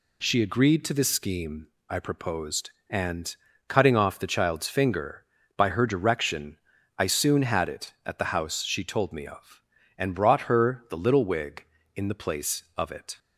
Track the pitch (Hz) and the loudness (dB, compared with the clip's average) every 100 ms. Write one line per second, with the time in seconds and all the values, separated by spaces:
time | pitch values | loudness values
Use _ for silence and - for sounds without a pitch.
0 | _ _ - 123 101 120 139 160 - 143 | _ _ 0 2 2 4 4 4 0 -2
1 | 131 - 101 90 80 78 78 _ _ 90 | 0 0 -2 -4 -4 -8 -12 _ _ -8
2 | - 87 - 82 76 - - _ _ 107 | -6 -8 -6 -6 -6 -6 -8 _ _ -2
3 | 90 85 85 - _ _ _ 139 135 117 | -2 -4 -8 -12 _ _ _ 4 6 6
4 | 98 - 95 - 87 80 - - 139 90 | 4 0 -6 0 0 -2 -4 0 0 0
5 | 69 - _ _ _ - 98 90 123 95 | -8 -14 _ _ _ 0 2 2 0 2
6 | 104 120 - 80 73 76 _ _ _ - | 2 2 -2 -6 -10 -16 _ _ _ -2
7 | 95 - 147 143 131 101 80 67 - _ | 0 2 4 2 2 0 0 -4 -14 _
8 | - - - 90 78 - - - 92 117 | -12 -6 -2 -2 -4 -6 -6 -6 -4 -4
9 | 95 82 69 71 _ - _ _ _ - | -4 -6 -12 -16 _ -20 _ _ _ -6
10 | 95 90 107 139 - 117 117 127 _ 82 | -4 2 4 4 4 2 2 -2 _ -2
11 | 110 139 98 82 73 73 _ _ _ - | 2 4 2 -2 -4 -12 _ _ _ -6
12 | 98 104 - 76 - - _ - 80 76 | -6 -4 -6 -4 -4 -6 _ -6 -6 -8
13 | - - _ | -14 -18 _